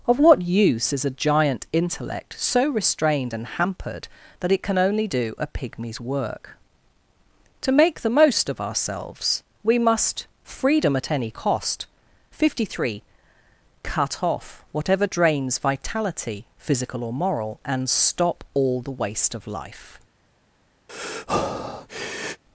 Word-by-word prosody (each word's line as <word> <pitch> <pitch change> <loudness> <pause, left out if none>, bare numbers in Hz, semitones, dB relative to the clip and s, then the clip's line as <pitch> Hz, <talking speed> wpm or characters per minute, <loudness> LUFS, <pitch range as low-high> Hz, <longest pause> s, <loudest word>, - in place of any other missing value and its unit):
Of 240 +2 +4
what 300 - +8
use 175 - +3
is 140 0 -1
a 140 - 0
giant 150 -2 +1
intellect 170 +1 -3
so 250 +2 +3
restrained 155 - +1
and 115 +1 -6
hampered 175 +10 -4 0.3
that 180 0 -2
it 195 - +3
can 195 -2 -1
only 205 +4 +2
do 125 - -2
a 150 - -2
pygmy's 115 -5 -8
work? 135 +3 -6 1.1
To 265 - +2
make 310 +4 +5
the 225 - 0
most 290 +2 +5
of - - -4
ourselves, - - -1 0.2
we 230 +3 +4
must 230 -1 +2 0.2
FREEDOM 270 - +2
AT 130 - -4
ANY 130 -7 -1
COST 110 - -2 0.5
fifty 280 -9 +1
three 110 -9 -4 0.8
cut - - -2
off - - -3
whatever 190 +7 +1
drains 155 -9 +2
vitality 135 - -3
physical 125 -3 -2
or 115 0 -5
moral 130 - -2
and 130 -1 -2
stop 175 +6 +3
all 130 -2 +2
the 135 +2 -8
waste 110 -4 -1
of - - -10
life. - - -11
150 Hz, 130 wpm, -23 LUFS, 125-205 Hz, 1.1 s, what